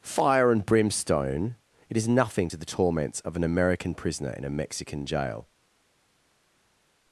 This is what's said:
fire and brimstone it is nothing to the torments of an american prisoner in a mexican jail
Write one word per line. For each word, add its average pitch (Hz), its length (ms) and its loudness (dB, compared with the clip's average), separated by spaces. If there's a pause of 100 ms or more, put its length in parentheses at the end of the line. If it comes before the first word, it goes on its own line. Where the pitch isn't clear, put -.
fire 135 500 4
and 107 140 2
brimstone 98 920 2 (300)
it - 80 -10
is 110 120 0
nothing 117 420 2
to 80 100 -8
the 78 80 -12
torments 85 560 0
of 80 140 -8
an 87 80 0
american 87 520 0
prisoner 73 360 -4
in - 140 -10
a 69 60 -6
mexican 73 540 -6
jail 67 440 -4 (1600)